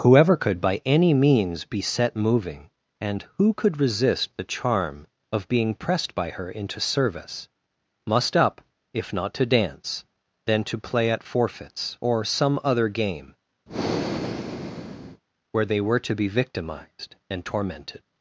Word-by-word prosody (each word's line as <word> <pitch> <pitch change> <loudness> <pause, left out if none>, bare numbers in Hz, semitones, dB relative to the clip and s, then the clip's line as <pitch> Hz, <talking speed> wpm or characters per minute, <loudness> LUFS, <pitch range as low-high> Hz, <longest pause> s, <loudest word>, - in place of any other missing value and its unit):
Whoever 150 +9 +9
could 100 - -1
by 95 +1 0
any 155 +5 +5
means 120 - +4
be 105 - -5
set 120 +4 0
moving 105 -9 -1 0.3
(and 100 -2 -4
who 210 +3 +5
could 205 -7 0
resist 130 -2 +2
the - - -6
charm 90 - -2 0.3
of 110 -3 -3
being 115 -3 +1
pressed 180 -1 -2
by 85 -2 -3
her 90 -2 -8
into 105 +1 -7
service?) 115 -4 -1 0.6
must - - +2
up, - - +4 0.3
if - - -5
not - - -3
to 130 - +1
dance, 110 - 0 0.4
then 110 -1 +2
to 115 +1 -5
play 115 0 0
at 115 - -1
forfeits, 120 -4 -3
or 120 -2 +1
some 140 +7 +2
other 120 -5 +3
game, 95 -11 -4 2.2
where 110 -1 +1
they 105 0 0
were 115 +5 +2
to 110 - -3
be 105 -1 0
victimized 95 - -5 0.2
and 90 -2 -6
tormented. 100 -6 -6
110 Hz, 145 wpm, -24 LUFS, 95-125 Hz, 2.2 s, Whoever